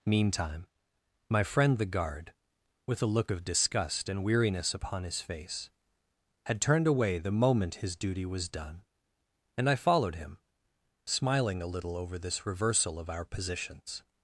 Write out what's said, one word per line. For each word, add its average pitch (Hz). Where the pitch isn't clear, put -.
Meantime, 95
my 104
friend 139
the 107
guard, 82
with 123
a 107
look 110
of 90
disgust -
and 98
weariness 107
upon 95
his 87
face, -
had 113
turned 160
away 113
the 95
moment 110
his 92
duty 95
was 90
done, 78
and 127
I 143
followed 131
him, 82
smiling 127
a 87
little 87
over 90
this 87
reversal 95
of 82
our 85
positions. -